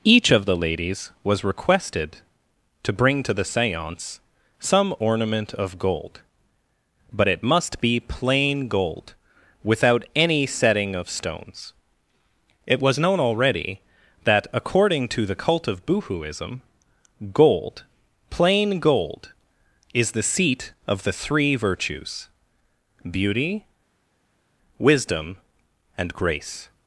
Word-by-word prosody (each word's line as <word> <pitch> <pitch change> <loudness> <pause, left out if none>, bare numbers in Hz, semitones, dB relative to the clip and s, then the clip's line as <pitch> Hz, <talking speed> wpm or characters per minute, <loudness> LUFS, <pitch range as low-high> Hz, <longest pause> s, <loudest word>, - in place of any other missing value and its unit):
Each 235 +2 +8
of 100 - +6
the 95 -3 +1
ladies 85 +3 -4
was 100 -1 0
requested 100 - -1 0.6
to - - -2
bring 135 +6 +3
to - - -2
the - - -2
seance 85 -8 -3 0.4
some 195 0 +2
ornament 110 -1 -1
of 95 -2 -6
gold; 95 +1 -4 0.9
but - - +2
it - - +1
must 170 0 +1
be 120 0 +2
plain 135 +2 0
gold, 95 -4 -4 0.5
without 120 +3 +3
any 155 -3 +4
setting 105 -6 +1
of 90 -1 -6
stones. - - -8 0.9
It 130 +1 +2
was 135 0 +3
known 185 +5 +2
already 120 -6 0 0.4
that, 105 -1 +4
according 180 -10 +2
to 110 -1 -2
the 100 - -4
cult 165 - -1
of 95 -2 -5
Boohooism, 125 - -5 0.7
gold, 155 +8 +4 0.5
plain 195 +2 +3
gold, 155 -1 0 0.6
is 120 -3 +2
the 110 - -3
seat 150 - +1
of 100 -1 -2
the 95 - -1
three 145 +2 +1
virtues 105 -7 -4 0.8
beauty, 120 - -2 1.1
wisdom 100 - +2 0.6
and - - -5
grace. - - -4
120 Hz, 115 wpm, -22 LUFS, 100-150 Hz, 1.1 s, Each